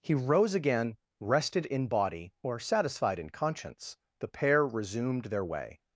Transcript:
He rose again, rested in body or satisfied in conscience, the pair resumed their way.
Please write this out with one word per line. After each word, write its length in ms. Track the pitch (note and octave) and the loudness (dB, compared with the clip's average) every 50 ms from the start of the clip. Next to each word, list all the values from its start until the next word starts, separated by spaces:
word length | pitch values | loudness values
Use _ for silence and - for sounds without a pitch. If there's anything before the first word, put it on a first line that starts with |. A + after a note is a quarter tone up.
He 120 | _ - D#3 | _ 2 0
rose 420 | C3+ B2+ C3 D3+ F#3 G#3+ A3 F#3+ | 2 4 4 4 4 4 4 2
again, 420 | G3 C#3+ C#3+ B2 A2+ A#2 A#2 A2 _ _ _ _ _ | 0 2 2 2 2 2 -2 -4 _ _ _ _ _
rested 460 | G#2+ G2+ B2+ D3+ D3+ - - F#3 D#3 | 0 2 2 2 2 2 -2 -2 -2
in 220 | - C#3 C3+ C3 | 0 -2 -2 0
body 460 | A2+ B2 G#2+ G2+ F#2+ E2 E2+ E2+ F#2+ _ _ | 0 2 2 2 0 -2 -6 -10 -12 _ _
or 180 | - C3 A#2+ A#2 | -6 -6 -6 -4
satisfied 600 | - - A3 G#3+ F#3 C#3 - - C3 G#2 F#2+ F2 | -2 0 2 2 2 0 0 0 0 0 0 -2
in 100 | D#2+ D#2 | -6 -10
conscience, 680 | - - D3+ D#3 D#3+ - - D#2+ - _ - - - _ _ _ _ _ | -4 -2 -2 -2 -2 -4 -10 -12 -12 _ -16 -16 -16 _ _ _ _ _
the 80 | - | -10
pair 380 | G#2+ - - D3 C#3 C#3+ D3+ D3 | -10 -4 0 2 4 6 4 4
resumed 600 | C3 A2+ A2+ G#2 F2+ G2+ A#2 A#2+ B2+ B2+ B2+ A2 | 2 0 -4 -4 -2 -2 -2 0 0 -2 -2 -2
their 200 | G#2 G#2 G2+ F#2+ | -2 -2 -2 -2
way. 340 | E2+ D#2 D2 B1+ A1 - _ _ _ _ | -2 -4 -6 -6 -8 -12 _ _ _ _